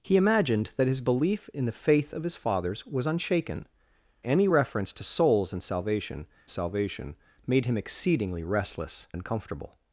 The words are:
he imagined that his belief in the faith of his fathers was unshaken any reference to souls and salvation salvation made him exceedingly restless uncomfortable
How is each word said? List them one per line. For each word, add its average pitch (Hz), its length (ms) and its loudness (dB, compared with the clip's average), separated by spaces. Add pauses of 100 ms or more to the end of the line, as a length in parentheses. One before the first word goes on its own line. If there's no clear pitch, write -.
he 190 160 4
imagined 185 600 4
that 131 100 4
his 131 140 0
belief 131 520 0
in 139 120 -2
the 117 60 0
faith 147 420 2
of 160 100 -6
his 170 140 -4
fathers 95 480 -2
was 135 220 -2
unshaken 165 600 -2 (560)
any 175 240 4
reference 139 480 2
to - 100 -10
souls 110 500 2
and 90 80 -6
salvation 95 680 -4 (200)
salvation 92 680 -4 (300)
made 127 200 2
him 123 100 0
exceedingly 101 680 -2
restless 87 680 -4
uncomfortable 85 640 -8 (180)